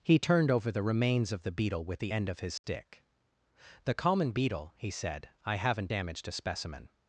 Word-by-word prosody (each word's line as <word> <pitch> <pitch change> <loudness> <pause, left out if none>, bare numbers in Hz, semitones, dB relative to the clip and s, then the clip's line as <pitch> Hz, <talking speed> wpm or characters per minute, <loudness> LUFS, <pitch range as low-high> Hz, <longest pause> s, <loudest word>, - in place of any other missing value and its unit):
He 165 -2 +9
turned 165 -2 +5
over 120 -2 +3
the 100 -2 -1
remains 115 +1 +3
of 100 -5 -4
the 95 - -3
beetle 100 -3 -1
with 90 0 -7
the 110 -1 -3
end 105 -3 0
of 90 - -5
his 90 -2 -5
stick. - - -7 0.8
"The - - +1
common 175 -5 +3
beetle," 115 - -1
he 105 - -6
said; - - -6 0.2
"I 105 - +1
haven't 105 -1 0
damaged 90 -5 -4
a - - -7
Specimen." - - -5
110 Hz, 205 wpm, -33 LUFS, 95-125 Hz, 0.8 s, He